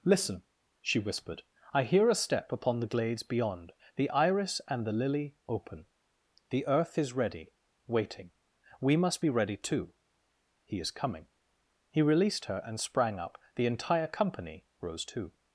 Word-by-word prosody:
"Listen!" 185 - +4 0.4
she - - +2
whispered. - - -4 0.3
"I 140 - +6
hear 195 - +6
a 230 - +6
step - - 0
upon 120 -2 0
the 115 -2 -3
glades 115 -1 0
beyond. 105 -8 -2 0.3
The 140 +1 +2
iris 185 +3 +3
and 130 -5 -2
the 110 - -2
lily 140 +5 -1
open; 90 -8 -6 0.6
the 130 +2 -1
earth 165 +5 +2
is 145 -6 +1
ready, 105 -11 -3 0.3
waiting; 100 -5 -2 0.5
we 140 +3 +5
must 180 +1 +2
be 160 - +3
ready 105 -5 +1
too! - - -3 0.7
He - - -6
is - - -2
coming!" - - -5 0.6
He 155 - +4
released 175 +7 +4
her 95 -2 -4
and 110 -1 -7
sprang 110 -3 +1
up; 85 0 -9 0.2
the 120 - +2
entire 160 +8 +1
company 155 - -3
rose - - -5
too. - - -8
125 Hz, 160 wpm, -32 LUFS, 110-160 Hz, 0.7 s, I